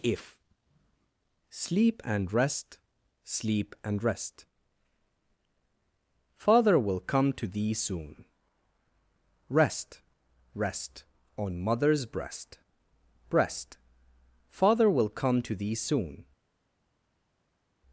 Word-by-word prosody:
if. - - -3 1.1
Sleep 225 +6 +1
and 105 -4 -2
rest, 130 +5 0 0.5
sleep 105 -2 -2
and 105 -1 -3
rest. - - -3 1.9
Father 215 -4 +6
will 95 -6 -1
come 135 +4 +2
to 120 - -6
thee 105 +2 -2
soon; 85 -8 -5 1.2
Rest, - - +1 0.5
rest - - -5 0.3
on 95 -4 -4
mother's 125 +9 +2
breast 115 - -9 0.7
breast. - - 0 0.7
Father 220 +3 +5
will 110 - +3
come 125 +3 +1
to 120 -2 -5
thee 105 +3 -4
soon. 110 - -2
110 Hz, 85 wpm, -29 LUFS, 105-145 Hz, 1.9 s, Father